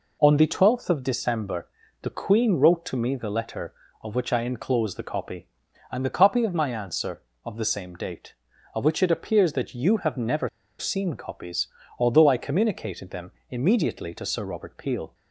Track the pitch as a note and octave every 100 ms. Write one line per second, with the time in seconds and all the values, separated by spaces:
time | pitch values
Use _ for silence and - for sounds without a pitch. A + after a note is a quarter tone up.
0 | _ _ D3 D3 D#3 - G3 B3 - D#3
1 | B2+ A#2+ - A#2 G2 F2 - _ _ _
2 | - - - G#3 A#3+ D#3 D3+ E3+ - B2+
3 | A#2+ C3 G#2+ G#2+ - G2+ E2+ _ _ _
4 | A2 A2+ B2 B2 A#2+ B2 - B2 A2 -
5 | - G2+ - F2+ _ _ _ _ - B2+
6 | C3 - G3 A#3+ A3 E3 C#3 A#2 G2 -
7 | G2 F2 _ _ B2 A2 A2 G#2 F2+ F2+
8 | G2 F2 - _ _ _ _ A#2 C3 D#3+
9 | F3 E3+ - A3 F3 C3+ A#2+ A#2+ C#3+ A3
10 | D#3+ A#2+ A2+ D3 A#2+ _ _ - - F#3+
11 | F#3+ - - - F2 E2+ - _ - -
12 | A#2+ B2+ D3+ B2+ - D3+ A3+ - G#2 F2
13 | F#2 F#2 F2+ _ _ B2 D3 A#3 C#3 -
14 | F2 E2+ G#2 - G2 F2 F2 - C#3 A#2
15 | D#2+ _ _